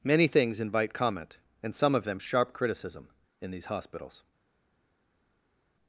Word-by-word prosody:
Many 155 +4 +6
things 115 -6 +3
invite 110 0 -1
comment, 100 -11 -3 0.2
and 110 -1 -7
some 145 -2 +3
of 120 - +1
them 100 -2 -4
sharp 125 +5 0
criticism, - - -5 0.3
in 95 - -9
these 90 -2 -11
hospitals. - - -10
115 Hz, 135 wpm, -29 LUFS, 100-130 Hz, 0.3 s, Many